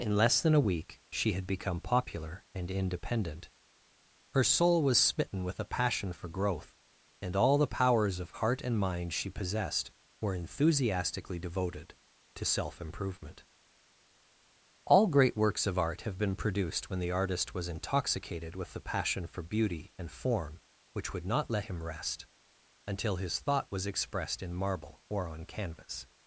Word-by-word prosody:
In 105 -3 +1
less 115 +3 +6
than 160 -2 +5
a 145 -6 +6
week 85 -5 -3
she 110 -3 +1
had 95 0 -4
become 95 -2 -3
popular 90 -8 -2
and 90 -1 -5
independent. 95 -2 -3 0.8
Her 130 - +4
soul 170 +2 +6
was 135 -4 +6
smitten 95 -2 +4
with 90 +4 -5
a 105 - -2
passion 115 -7 0
for 90 - -10
growth, 95 -1 -2 0.5
and 90 +1 -5
all 140 +8 +6
the 150 - +2
powers 110 -7 +4
of 90 -2 -7
heart 120 +8 0
and 120 -4 0
mind 90 -3 -2
she - - -1
possessed 100 +2 -2 0.3
were 100 -3 0
enthusiastically 95 - +1
devoted 90 +1 -5 0.4
to - - -6
self - - +1
improvement. 90 +3 -8 1.4
All 205 +4 +9
great 140 - +5
works 105 -1 +3
of 95 -2 -1
art 85 0 0
have 105 -4 -5
been 100 -1 0
produced 100 -4 -1
when 95 -2 -3
the 90 0 -1
artist 95 -1 0
was 90 -1 -3
intoxicated 85 -3 -2
with - - -7
the - - -8
passion 90 -3 -1
for 90 +2 -9
beauty 95 -1 -2
and 85 -3 -8
form 80 -5 -3 0.3
which - - -4
would 90 -1 -6
not 130 +9 0
let 105 -3 -1
him 85 -3 -7
rest 80 -1 -5 0.6
until 100 0 -1
his 90 -2 -2
thought 140 -1 +1
was 95 0 -2
expressed 95 -1 -2
in 90 -1 -6
marble 90 -5 -4
or 100 -4 -2
on 80 0 -10
canvas. 90 -3 -8
95 Hz, 165 wpm, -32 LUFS, 90-110 Hz, 1.4 s, All